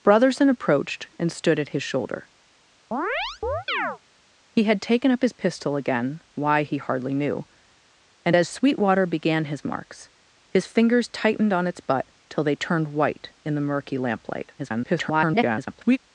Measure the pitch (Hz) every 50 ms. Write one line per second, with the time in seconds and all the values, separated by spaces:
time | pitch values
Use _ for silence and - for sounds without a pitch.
0 | _ 202 202 226 247 269 247 - 285 277 254 - - - 151 139 - - - -
1 | - - _ - 170 170 - - - 180 156 151 147 - - 143 - - - 131
2 | 107 - - - - _ _ _ _ _ _ _ _ _ _ _ _ _ 220 262
3 | 330 427 508 659 807 932 1077 - - 480 571 679 762 - - 807 784 659 523 -
4 | _ _ _ _ _ _ _ _ _ _ _ 226 214 214 214 202 - - 233 247
5 | - 269 247 247 - 240 - - - 180 - - - 147 143 143 127 - 131 120
6 | 120 131 151 165 _ _ _ 139 147 147 151 151 151 147 151 139 - - 127 131
7 | 123 135 139 139 147 135 - - - _ _ _ _ _ _ _ _ _ _ _
8 | _ _ _ _ _ 170 170 175 170 - - - - 277 - - 208 196 185 190
9 | 190 175 170 160 - 165 156 160 156 143 151 - - - - - - _ - -
10 | - _ _ _ _ _ _ _ _ _ - 190 - - - 226 226 233 240 240
11 | 226 - - - - 220 220 - 214 214 190 175 180 180 - - _ - 139 131
12 | - _ _ _ _ _ - - 147 151 147 - - - 180 160 156 147 147 147
13 | 147 127 - - - - _ _ _ 156 151 147 143 143 143 143 - - 139 131
14 | 127 123 110 104 _ - - - - - _ - 143 - 110 117 123 - 180 160
15 | - - 151 156 160 160 156 - 123 120 110 110 - - - - - 233 254 262
16 | _ _